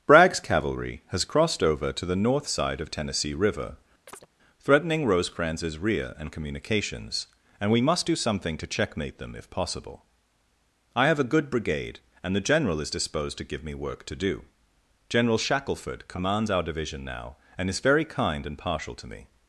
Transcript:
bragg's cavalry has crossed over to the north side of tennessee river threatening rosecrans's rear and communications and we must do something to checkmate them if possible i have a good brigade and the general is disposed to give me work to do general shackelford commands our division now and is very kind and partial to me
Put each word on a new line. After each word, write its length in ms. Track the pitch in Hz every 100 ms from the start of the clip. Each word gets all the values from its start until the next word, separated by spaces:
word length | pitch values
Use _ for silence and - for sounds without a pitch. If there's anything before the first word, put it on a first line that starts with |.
| -
bragg's 320 | 151 185 -
cavalry 640 | - 82 71 64 62 62 _
has 180 | 92
crossed 360 | - 147 165 -
over 320 | 85 71 69
to 120 | - 90
the 80 |
north 320 | 92 110 139 -
side 340 | - 69 69
of 80 | 78
tennessee 460 | - 71 69 76
river 420 | 73 104 73 57 - _ _ - - - _ _ _
threatening 480 | - 147 165 156 127
rosecrans's 720 | 90 87 - 82 80 82 78
rear 340 | 104 90 64 -
and 120 | 76
communications 960 | - 73 71 - 107 - 62 107 - - _ _ _
and 120 | 104
we 100 | 117
must 240 | 131 175
do 100 | -
something 420 | 160 120 98 85 78
to 80 | -
checkmate 500 | - 104 - 69 -
them 180 | 62
if 140 | 57 -
possible 560 | - 87 - - - _ _ _ _ _ _ _ _ _
i 120 | 117 135
have 120 | 156
a 120 | 123
good 180 | 156 143
brigade 500 | 127 98 73 58 - _ _
and 120 | 92
the 60 | 98
general 380 | 98 151 123 76
is 120 | 73
disposed 460 | 85 - 78 73 -
to 80 |
give 180 | 78 71
me 120 | 76
work 300 | 69 69 64
to 100 | -
do 300 | 71 95 71 - _ _ _ _ _ _
general 280 | 117 120 110
shackelford 680 | - 139 123 85 - 62 -
commands 420 | - 92 104 107
our 140 | 92
division 420 | 80 78 76 71
now 320 | 67 62 58 - _ -
and 100 | 92
is 100 | 95
very 240 | 131 147
kind 420 | 151 - 104 73 73
and 100 | 73
partial 380 | 90 76 -
to 120 | 62 62
me 200 | 52 - _